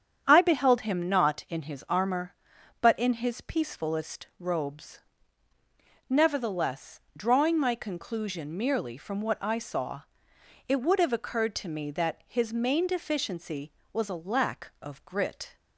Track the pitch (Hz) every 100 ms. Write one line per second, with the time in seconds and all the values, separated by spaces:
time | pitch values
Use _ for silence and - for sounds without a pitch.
0 | _ _ - 311 349 285 269 247 220 180
1 | 175 190 151 - - 165 147 139 - 180
2 | 190 180 180 _ _ - - _ 233 -
3 | 247 233 240 233 - 320 311 - 156 160
4 | 156 - - _ 180 170 143 147 - -
5 | _ _ _ _ _ _ _ _ _ _
6 | _ 262 311 285 226 180 147 135 - -
7 | _ - 214 254 311 330 262 233 214 175
8 | - 226 214 180 147 170 247 269 127 120
9 | - 202 220 214 208 226 - 147 127 139
10 | _ _ _ _ - - - 262 269 392
11 | 330 226 - 240 220 - 180 156 147 147
12 | 165 - _ 240 226 233 247 294 359 359
13 | - 302 - 175 - 143 147 _ _ 226
14 | 214 175 175 254 170 117 - _ 147 139
15 | - 190 151 - - _ _